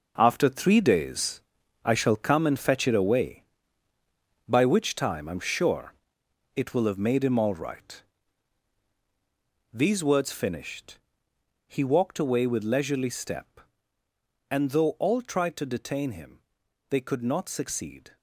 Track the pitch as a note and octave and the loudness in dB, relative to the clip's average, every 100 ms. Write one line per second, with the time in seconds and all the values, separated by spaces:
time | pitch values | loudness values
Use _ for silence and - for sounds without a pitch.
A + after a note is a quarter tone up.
0 | _ - A#2 - C#3 - F3+ A3 F3 F2+ | _ 4 4 6 0 2 4 4 6 2
1 | C2+ B1+ - - _ _ _ _ - A2 | 0 -6 -8 -8 _ _ _ _ -2 0
2 | B2+ G#2+ - D3+ D#3+ C3+ - C3 C3 A2 | 2 0 2 0 2 0 0 0 2 2
3 | F#2+ B2 D2+ - _ _ _ _ _ _ | 2 0 -2 -8 _ _ _ _ _ _
4 | _ _ _ _ - B2 B2+ G3 - - | _ _ _ _ 2 4 6 2 0 -4
5 | B2+ D#2 D2+ F#2 - - E3+ D2+ C#2+ _ | -4 -4 -6 -6 -4 0 0 0 -6 _
6 | _ _ _ _ _ - B2+ C3 A2 G2 | _ _ _ _ _ -8 -2 0 0 0
7 | G#2+ C3+ C3+ A#2+ G#2+ E2+ B1+ A#1 - - | 0 2 2 2 2 -2 -8 -12 -18 -20
8 | _ _ _ _ _ _ _ _ _ _ | _ _ _ _ _ _ _ _ _ _
9 | _ _ _ _ _ _ _ A2+ D#3+ G3+ | _ _ _ _ _ _ _ -2 0 0
10 | D3 C#3+ C3+ - G#2 D#2+ - - - - | 2 2 0 -4 -4 -4 -10 -16 -18 -20
11 | _ _ _ _ _ _ _ - C3 D#3 | _ _ _ _ _ _ _ -4 2 2
12 | F#3+ - C#3+ B2 B2+ A#2 G#2+ B2+ C#3 C#3 | 2 -2 0 2 2 0 0 -2 0 -2
13 | B2+ - - E2 - - _ _ _ _ | -4 -6 -8 -10 -10 -20 _ _ _ _
14 | _ _ _ _ _ C#3 C#3+ D3 D#3 - | _ _ _ _ _ -2 0 2 0 0
15 | E3+ B3 A#3+ F#3 F3 - C3+ A#2+ - C#3 | -2 -2 -2 -4 -4 -4 -6 -6 -6 -6
16 | C#3+ F2+ D2 C2+ _ _ _ _ _ C#3 | -4 -8 -14 -20 _ _ _ _ _ -4
17 | B2+ C3 A#2+ D#3+ - - C#3+ - D#2 C2+ | -2 -4 -2 -4 -4 -8 -6 -8 -10 -14
18 | - _ | -20 _